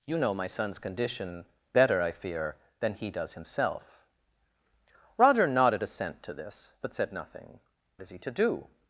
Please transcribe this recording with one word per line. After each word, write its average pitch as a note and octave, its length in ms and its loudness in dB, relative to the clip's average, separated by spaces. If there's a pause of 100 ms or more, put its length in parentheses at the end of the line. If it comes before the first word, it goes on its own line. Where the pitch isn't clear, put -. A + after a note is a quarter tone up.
You D#3 120 -2
know B2 160 2
my F#2+ 140 -2
son's G2+ 320 -4
condition, F#2 640 -4 (280)
better, A#2 280 6
I E2+ 100 0
fear, E2 460 -6 (220)
than G#2+ 140 0
he G#2 160 -6
does E2 240 -6
himself." - 720 -6 (1120)
Roger A#3+ 300 8
nodded B2+ 340 6
assent F#2 420 -4
to - 100 -8
this, D2+ 480 -12
but - 120 -6
said G2 180 -2
nothing. - 480 -12 (420)
"Is F#2+ 80 -14
he F2+ 100 -14
to C3+ 120 -8
do? D3+ 380 0 (220)